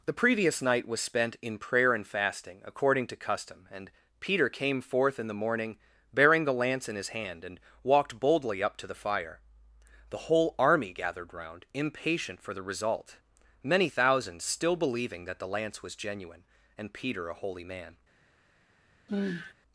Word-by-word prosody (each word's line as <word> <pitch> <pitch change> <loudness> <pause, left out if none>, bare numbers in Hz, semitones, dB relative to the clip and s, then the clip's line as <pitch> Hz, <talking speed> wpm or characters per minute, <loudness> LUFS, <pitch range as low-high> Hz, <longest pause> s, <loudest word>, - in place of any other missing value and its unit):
The 160 - -1
previous 205 - +4
night 125 -2 +2
was 115 -1 -3
spent 115 -1 0
in 110 -3 -7
prayer 125 +3 +4
and 105 -4 -3
fasting, 100 -2 -3
according 135 -2 +2
to - - -10
custom, 90 +2 -6
and 95 -1 -15 0.3
Peter - - +3
came 135 -1 -1
forth 135 +1 +1
in 110 - -5
the 105 -1 -7
morning 110 -1 -2 0.3
bearing 160 +3 +7
the 135 -3 +1
lance 130 +1 0
in 110 - -6
his 95 - -5
hand, 100 -7 -7
and 90 0 -13 0.3
walked 140 -3 +3
boldly 135 -8 +2
up - - 0
to - - -12
the - - -10
fire. - - -4 0.7
The - - -9
whole 165 0 +3
army 170 - +5
gathered 85 0 -6
round, 85 0 -13
impatient 150 - -3
for - - -8
the 95 - -10
result, 95 -1 -4 0.4
many 185 0 +4
thousands 125 - +2
still 170 - +1
believing 120 - -3
that 90 0 -8
the - - -8
lance 105 +2 -5
was - - -9
genuine, 95 -4 -10 0.3
and 105 -1 -11
Peter 125 -10 -5
a 85 - -8
holy 90 -3 -9
man. 95 0 -13
115 Hz, 165 wpm, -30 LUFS, 95-135 Hz, 0.7 s, bearing